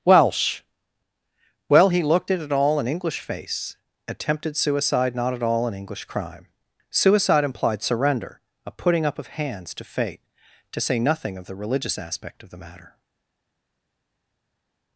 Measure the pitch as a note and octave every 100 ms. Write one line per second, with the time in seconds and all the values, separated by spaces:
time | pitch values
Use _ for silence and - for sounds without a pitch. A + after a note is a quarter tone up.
0 | F3 F#3 A#2 - - - _ _ _ _
1 | _ _ _ _ _ _ _ D3 F#3 F3
2 | D3+ E3+ - F#3 D3 C#3 C#3+ D3+ A#2 E3
3 | E3+ - - F2+ - - - - _ _
4 | - G2+ - D#3 D#3+ D3 D3+ C#3+ - C3
5 | B2+ B2 B2 B2 A#2 A2+ A#2+ G2 G2 G2+
6 | - G#2 E2+ D#2+ - _ _ _ _ -
7 | F#3+ G3+ - D3+ C#3+ B2 B2 A2 - A#2
8 | C#3 C3 E2+ - _ _ - - F3+ E3+
9 | D3+ - C3 - D3 G2 F2+ - - -
10 | A2 E2+ _ _ _ _ _ - - A#2+
11 | A#2+ D#3+ G#2 F#2+ F2+ F#2+ G#2+ C3+ A#2+ -
12 | E2+ - F2+ _ F#2 F2+ E2+ F2 - _
13 | _ _ _ _ _ _ _ _ _ _
14 | _ _ _ _ _ _ _ _ _